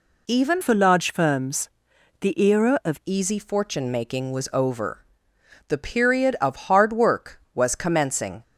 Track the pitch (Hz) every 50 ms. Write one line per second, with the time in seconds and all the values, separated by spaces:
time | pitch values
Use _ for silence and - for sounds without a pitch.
0 | _ _ _ _ _ - 233 247 269 277 349 370 359 - 233 202 196 185 180 175
1 | - - - - 170 151 143 131 131 135 151 - - _ _ _ _ _ _ _
2 | _ _ _ _ - 196 - - 202 202 208 214 220 240 277 - _ 170 147 -
3 | _ - 190 196 190 - 214 208 - - 202 202 208 208 - 156 131 123 123 120
4 | 117 _ - 127 131 131 131 131 127 - - 131 131 131 123 113 107 92 - _
5 | _ _ _ _ _ _ _ _ _ _ - - _ _ 156 143 - - - 240
6 | 240 247 254 262 262 262 254 - - 135 - - - - 190 196 214 214 226 220
7 | 240 190 127 - _ - - _ _ _ _ 131 123 123 - _ - 180 170 160
8 | 147 135 - - 113 98 90 107 _ _ _